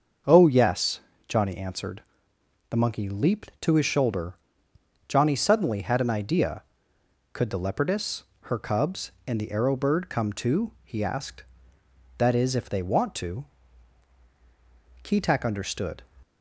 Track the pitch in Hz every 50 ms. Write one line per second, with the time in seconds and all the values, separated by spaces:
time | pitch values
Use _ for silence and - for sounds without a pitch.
0 | _ _ _ _ _ - 151 180 180 156 123 123 120 95 95 - - - - -
1 | _ _ _ _ _ - - 113 101 98 90 - 95 95 90 - - 98 98 -
2 | - _ _ _ _ _ _ _ _ _ _ _ _ _ - 117 117 120 110 -
3 | 104 98 98 98 120 170 214 208 - - _ _ - - 160 156 143 - - 147
4 | 135 117 98 92 82 87 - _ _ _ _ _ _ _ _ _ _ _ _ _
5 | _ - - 139 147 151 143 127 - - - - 202 131 110 101 98 - 123 127
6 | 131 120 113 107 101 104 - 185 120 82 73 - _ _ _ _ _ _ _ _
7 | _ _ _ _ _ _ _ - 123 107 101 90 90 98 101 - 143 151 98 107
8 | - - - - - _ _ _ _ - 123 107 - - 107 107 135 175 190 -
9 | - - _ _ _ - 120 107 104 - 104 107 117 135 139 131 139 139 151 175
10 | 180 - - 120 110 104 98 - - 120 135 190 233 214 - _ _ - - 107
11 | 104 92 101 139 - - - - - - - - - - _ _ _ _ _ _
12 | _ - - - 120 123 120 120 127 131 127 123 - - - 98 90 90 110 170
13 | 247 214 - - 95 85 90 123 143 _ _ _ _ _ _ - - _ _ _
14 | _ _ _ _ _ _ _ _ _ _ _ _ _ _ _ - _ _ - -
15 | - - 202 208 185 - 147 127 - 117 104 101 92 - - - 101 82 80 -
16 | - _ _ - - _ _ _